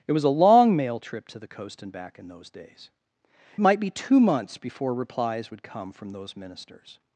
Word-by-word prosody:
It 150 - -2
was 155 0 -2
a 145 - +2
long 205 - +5
mail 125 -6 -5
trip - - -15
to - - -17
the - - -20
Coast - - -17
and 100 - -15
back 90 -1 -17
in - - -21
those 90 -1 -21
days. - - -23 0.7
Might 200 +1 +3
be 200 -2 -6
two 265 +7 +1
months 210 -6 -1
before 125 +1 -8
replies 115 -2 -7
would 110 -2 -19
come 95 0 -15
from 100 -1 -18
those 100 0 -16
ministers. 95 -2 -20
120 Hz, 210 wpm, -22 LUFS, -, 0.7 s, long